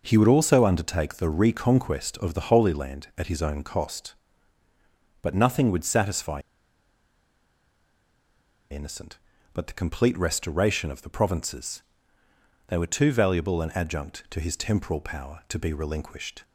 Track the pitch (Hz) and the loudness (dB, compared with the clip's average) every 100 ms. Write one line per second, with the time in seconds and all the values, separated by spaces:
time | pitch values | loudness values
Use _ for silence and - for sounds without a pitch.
0 | - 110 107 143 160 135 107 87 80 90 | 4 6 8 6 6 6 6 2 0 -4
1 | 76 - 85 80 110 110 - 127 - 69 | -4 -2 -2 2 2 2 2 2 2 -6
2 | - - 90 - - 117 107 73 67 69 | -6 -6 -6 -4 4 6 6 0 -6 -10
3 | - - 90 80 78 73 73 92 73 - | -14 -10 -6 -2 -2 -4 -4 -4 -4 -8
4 | - _ _ _ _ _ _ _ _ _ | -16 _ _ _ _ _ _ _ _ _
5 | _ _ 78 90 123 135 123 90 - 117 | _ _ -4 2 2 2 2 0 0 0
6 | 101 - - 71 - _ _ _ _ _ | 0 -4 -6 -10 -12 _ _ _ _ _
7 | _ _ _ _ _ _ _ _ _ _ | _ _ _ _ _ _ _ _ _ _
8 | _ _ _ _ _ _ _ 71 73 - | _ _ _ _ _ _ _ -10 -10 -12
9 | - - _ _ _ - - - 87 - | -16 -20 _ _ _ -10 -8 -6 -6 2
10 | 123 92 85 - - 78 104 - 78 67 | 2 2 -2 -2 -4 0 2 0 -6 -8
11 | - - 104 85 - - - - _ _ | -12 -2 0 0 -4 -10 -12 -14 _ _
12 | _ _ _ _ _ _ _ 87 85 - | _ _ _ _ _ _ _ -2 -2 2
13 | 147 120 95 90 85 85 80 92 80 80 | 2 4 2 2 0 -2 -2 -2 -4 -4
14 | 78 - - 80 82 - - 104 - 78 | -8 -14 -10 -6 -6 -6 -2 -2 0 -6
15 | - 78 67 78 _ 82 82 76 78 78 | -6 -12 -12 -16 _ -4 -4 -4 -4 -6
16 | - - - - _ | -8 -12 -14 -14 _